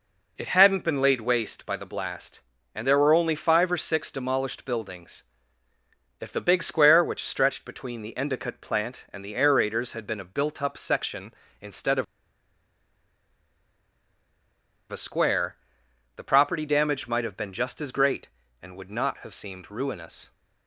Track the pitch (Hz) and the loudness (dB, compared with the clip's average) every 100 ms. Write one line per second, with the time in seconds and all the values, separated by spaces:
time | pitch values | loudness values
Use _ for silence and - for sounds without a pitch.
0 | _ _ _ - 120 185 196 190 170 143 | _ _ _ -12 -2 6 6 6 0 2
1 | 139 127 113 120 107 - - 98 95 101 | 2 2 2 2 0 -8 -6 -6 -4 -4
2 | 92 87 - - _ _ _ - 123 143 | -4 -8 -14 -20 _ _ _ -4 2 6
3 | 147 160 165 156 - 165 180 170 - 156 | 8 6 4 0 4 4 4 -2 0 -2
4 | - 139 127 131 131 - - 120 95 90 | -2 -6 -2 0 -2 -6 -4 -4 -4 -12
5 | 85 - _ _ _ _ _ _ _ _ | -14 -20 _ _ _ _ _ _ _ _
6 | _ _ 113 113 98 180 - - 147 165 | _ _ -6 -2 2 2 0 4 6 6
7 | 147 107 - - 135 - - - 127 120 | 4 -4 -6 0 0 0 -12 -10 -8 -6
8 | 110 - 143 131 123 - - 110 110 - | -6 -4 -4 -2 -6 -10 -4 -2 -2 -8
9 | - 98 98 107 147 135 107 113 123 117 | -16 -12 -8 0 2 4 2 0 -4 -8
10 | 104 107 92 139 147 - 143 - - 143 | -6 -6 -4 -2 -2 -2 -6 -4 -2 -2
11 | - 98 101 _ _ _ 104 - 139 139 | -2 -8 -12 _ _ _ -12 -4 0 0
12 | 110 _ _ _ _ _ _ _ _ _ | -2 _ _ _ _ _ _ _ _ _
13 | _ _ _ _ _ _ _ _ _ _ | _ _ _ _ _ _ _ _ _ _
14 | _ _ _ _ _ _ _ _ _ 101 | _ _ _ _ _ _ _ _ _ -10
15 | - 156 151 95 87 - _ _ _ _ | -6 0 0 2 -2 -8 _ _ _ _
16 | _ - - 139 143 160 151 147 151 139 | _ -18 2 4 4 0 0 2 2 -2
17 | 120 120 117 98 104 92 123 - 143 135 | -2 -2 -2 -6 -8 -4 -6 -4 -6 0
18 | 139 120 - _ _ _ 92 92 92 110 | 0 0 -10 _ _ _ -14 -12 -8 -2
19 | 135 - 113 - 101 92 87 104 139 95 | -4 -4 -12 -10 -10 -12 -10 -6 -4 -4
20 | 82 - - _ _ _ | -10 -14 -18 _ _ _